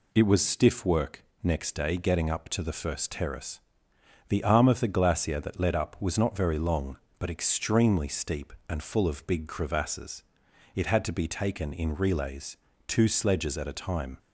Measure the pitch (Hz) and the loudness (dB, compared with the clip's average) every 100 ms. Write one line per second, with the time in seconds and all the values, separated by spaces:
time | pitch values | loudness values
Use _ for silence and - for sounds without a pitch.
0 | _ 110 107 98 - - 123 - 92 82 | _ 4 6 4 2 4 4 4 0 0
1 | 71 - _ _ 90 78 - - 76 90 | 0 -10 _ _ 0 0 -4 -4 -2 -2
2 | 92 87 80 80 - - 80 - 85 - | 0 2 0 -2 -6 -6 -6 -4 -6 -6
3 | - - 78 64 - - _ _ _ _ | -8 -4 -6 -6 -12 -16 _ _ _ _
4 | _ _ _ 101 101 113 127 123 110 95 | _ _ _ -2 4 6 8 6 0 4
5 | 90 85 - 76 80 - 87 82 73 - | 4 2 -2 -4 -6 -2 0 0 -4 -4
6 | 98 95 117 101 90 78 82 80 67 64 | -2 2 2 2 0 2 0 0 -2 -12
7 | _ _ 85 85 - - - 113 117 95 | _ _ -8 -4 -4 -4 2 4 4 4
8 | 71 - - 76 71 - - 80 - 113 | 0 -6 -6 -6 -6 -18 -6 -6 -2 0
9 | 90 71 - 85 78 - 76 76 - - | 0 -2 -4 -4 -4 -6 -2 -2 -4 -8
10 | - - _ _ _ _ _ - 87 110 | -12 -16 _ _ _ _ _ -4 0 0
11 | - 87 80 - 101 98 78 78 80 78 | 0 -4 -4 -2 -4 -4 -6 -4 -4 0
12 | 95 82 69 69 - - _ _ - - | 0 0 -2 -8 -14 -18 _ _ -4 2
13 | 110 - 107 92 78 71 71 71 - 85 | 2 2 0 0 -2 -4 -6 -6 -4 -4
14 | 67 65 _ | -4 -10 _